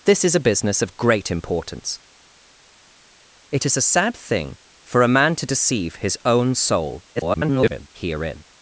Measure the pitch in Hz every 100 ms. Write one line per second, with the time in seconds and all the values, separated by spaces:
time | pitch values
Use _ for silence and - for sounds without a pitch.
0 | - 202 180 165 127 101 104 101 101 -
1 | 117 110 - 85 - 85 - 62 - -
2 | _ _ _ _ _ _ _ _ _ _
3 | _ _ _ _ _ 139 143 139 - 175
4 | 208 240 - 104 71 - _ _ - 123
5 | 120 131 151 165 127 135 - 120 85 -
6 | 101 - 123 120 123 127 - 92 76 60
7 | _ - 82 - 151 135 - - 71 -
8 | 90 78 80 73 - _